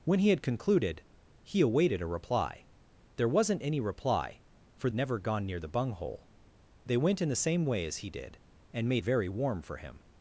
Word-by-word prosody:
When 190 +4 +3
he 205 +2 +6
had 195 - +5
concluded, 175 - +1 0.4
he 200 - +1
awaited 140 - +4
a 85 - -3
reply. 85 0 -3 0.5
There 120 - +3
wasn't 205 - +3
any 145 +1 -1
reply; 105 -7 -2 0.3
for 130 - -1
never 125 0 -1
gone 105 +1 -2
near 95 -2 -5
the 80 - -9
bung 120 - -1
hole; 90 -3 -10 0.6
they 120 -1 +1
went 185 +8 +3
in 170 - +1
the 130 - 0
same 165 +5 +2
way 115 - 0
as 75 - -4
he - - -9
did, - - -12 0.3
and 115 -1 -2
made 125 -2 +2
very 115 -6 +1
warm 110 -2 -2
for - - -10
him. - - -15
125 Hz, 200 wpm, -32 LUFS, 105-165 Hz, 0.6 s, he